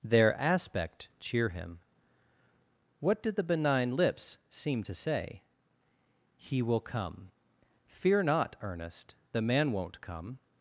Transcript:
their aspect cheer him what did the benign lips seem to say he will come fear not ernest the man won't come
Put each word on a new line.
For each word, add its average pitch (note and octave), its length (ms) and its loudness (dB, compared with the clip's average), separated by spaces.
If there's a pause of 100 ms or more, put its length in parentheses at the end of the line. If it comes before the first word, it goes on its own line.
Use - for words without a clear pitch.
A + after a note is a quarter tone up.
their A2+ 360 8
aspect C3+ 680 -2 (100)
cheer A#2 300 -2
him F2 300 -10 (1200)
what G3+ 220 0
did G#3+ 160 -2
the G3 80 0
benign C#3 520 2
lips - 420 0 (120)
seem B2 340 -4
to G2 140 -6
say A#2+ 460 -4 (960)
he C3 240 -4
will A#2 200 2
come F#2+ 500 -8 (540)
fear G3 380 2
not D3+ 380 2
ernest E2+ 540 -8 (160)
the A#2 100 0
man C3 300 2
won't F#2 300 -4
come F#2 380 -10 (220)